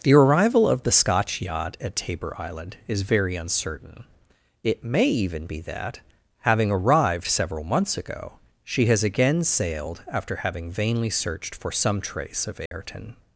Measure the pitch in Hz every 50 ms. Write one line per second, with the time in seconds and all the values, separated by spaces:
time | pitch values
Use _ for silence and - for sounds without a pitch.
0 | - 139 135 147 139 135 147 165 196 233 247 233 220 135 127 127 - 120 - -
1 | - - 92 92 104 - - - - 92 80 80 82 82 - - 101 101 - -
2 | - - 87 82 - 80 - - 85 - 80 78 82 92 - - - - 110 101
3 | 98 98 117 104 98 90 90 85 82 87 - - - 80 78 - - - - -
4 | - _ - _ _ _ _ _ _ _ _ _ - 113 107 - - 117 123 170
5 | 247 294 - 123 98 90 82 76 80 87 80 78 87 85 - - 104 - - -
6 | _ _ _ _ _ _ _ _ - 120 110 110 110 101 101 92 90 117 147 160
7 | 139 92 85 87 - - - - 98 90 82 78 76 82 110 165 196 - - -
8 | - - - - - - - _ _ _ _ _ _ - - - 120 110 117 101
9 | 101 104 101 - 127 135 156 170 165 - - - 101 85 78 76 73 78 - -
10 | - 370 269 107 - - 90 - - 95 90 90 82 85 92 110 107 113 117 117
11 | 113 110 - - - 90 80 - - - - - - 85 - - - 107 104 101
12 | - - - 80 69 - - - - 110 98 - 80 - - 85 - - - 101
13 | 104 107 113 - _ _ _